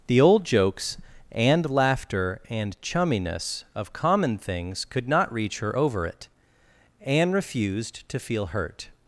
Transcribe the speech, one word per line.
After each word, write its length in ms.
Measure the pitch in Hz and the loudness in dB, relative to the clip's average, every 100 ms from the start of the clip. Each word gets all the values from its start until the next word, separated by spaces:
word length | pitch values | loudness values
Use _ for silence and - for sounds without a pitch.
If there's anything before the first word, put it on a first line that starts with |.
| - | 4
The 140 | 123 | 6
old 240 | 156 214 | 8 6
jokes 520 | 170 113 98 - - - - - - | 4 4 4 0 -10 -10 -16 -20 -10
and 380 | - 120 160 156 | 0 4 4 2
laughter 720 | 135 131 131 - 98 92 92 - | 2 2 0 -2 -2 -2 -4 -8
and 300 | 113 104 - | -6 -4 -6
chumminess 800 | - 170 175 110 87 87 - - - | -6 -2 0 0 -2 -4 -6 -10 -10
of 180 | 104 104 | -10 -10
common 440 | - 160 202 160 107 | -2 0 2 0 -2
things 480 | - 90 87 95 | -4 -4 -6 -8
could 220 | - 131 123 | -6 -6 0
not 240 | 156 - | 0 0
reach 280 | 117 107 - | -2 -4 -4
her 180 | 107 | -4
over 320 | 123 147 107 85 | 0 0 0 -4
it. 200 | - - _ _ _ _ _ _ _ | -8 -20 _ _ _ _ _ _ _
Anne 260 | 110 143 175 | -2 2 2
refused 760 | 196 - 127 101 98 113 - - | 0 -2 -2 0 -2 -6 -12 -10
to 100 | 127 | -10
feel 280 | - 110 95 | -4 -4 -2
hurt. 420 | 110 80 - - - | -4 -6 -8 -20 -20